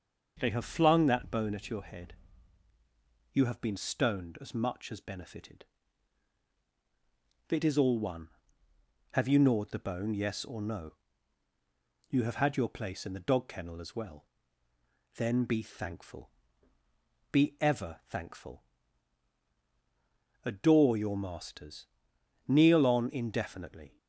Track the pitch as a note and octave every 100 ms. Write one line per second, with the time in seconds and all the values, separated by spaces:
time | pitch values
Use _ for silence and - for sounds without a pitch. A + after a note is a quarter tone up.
0 | _ _ _ - B2+ A2+ - - D#3+ E3
1 | D3+ A#2+ - A#2 G#2+ G2+ - G#2+ - F2+
2 | F2 - - - _ _ _ _ _ _
3 | _ _ _ C#3 A#2+ A#2+ A#2 G2 - -
4 | B2 G2 F2 E2 - A#2 A#2+ - - G#2+
5 | - F#2+ E2+ E2+ - - - _ _ _
6 | _ _ _ _ _ _ _ _ _ _
7 | _ _ _ _ _ D#3+ D#3 C#3+ C3 A#2
8 | G#2 E2 D#2+ _ _ _ _ _ _ _
9 | _ - A#2+ C#3+ C#3 A2 G#2 - - F2+
10 | G#2 G#2 G2+ - - A2+ G#2 G#2+ D#2+ _
11 | _ _ _ _ _ _ _ _ _ _
12 | _ B2+ A2+ A#2 C#3+ C#3 A#2+ - G#2+ -
13 | G2+ F#2+ F2+ C3 B2 G2 E2+ E2+ E2+ A#2
14 | G#2 D2+ _ _ _ _ _ _ _ _
15 | _ - A#2 B2 A#2+ A2+ G#2+ - F2 E2+
16 | - D#2+ - _ _ _ _ _ _ _
17 | _ _ _ C#3 D3 _ D3+ C#3+ E2+ E2
18 | _ F#2+ E2 - - B1 _ _ _ _
19 | _ _ _ _ _ _ _ _ _ _
20 | _ _ _ _ B2 G2+ D#3+ D#3 C#3 A2
21 | G#2 G2+ F#2+ E2+ - - D2+ - - _
22 | _ _ _ _ - C#3 D#3+ E3 C3 B2
23 | A#2+ C3+ A#2 A#2 - F#2+ F2 - D2+ _